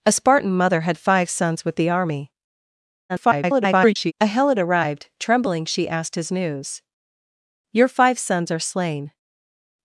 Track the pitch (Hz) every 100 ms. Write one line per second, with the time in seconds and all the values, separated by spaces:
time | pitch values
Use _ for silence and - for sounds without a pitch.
0 | - - - 277 196 185 185 170 165 165
1 | - 190 175 - 170 165 170 - 165 175
2 | 175 143 143 _ _ _ _ _ _ _
3 | _ 180 247 147 175 269 202 185 220 202
4 | 175 - 214 220 285 233 175 175 151 147
5 | - _ - 247 226 165 160 - 170 165
6 | 165 175 165 185 175 143 139 - _ _
7 | _ _ _ _ _ _ _ 214 254 -
8 | 254 247 - 180 170 160 - 190 175 147
9 | 143 _ _ _ _ _ _ _ _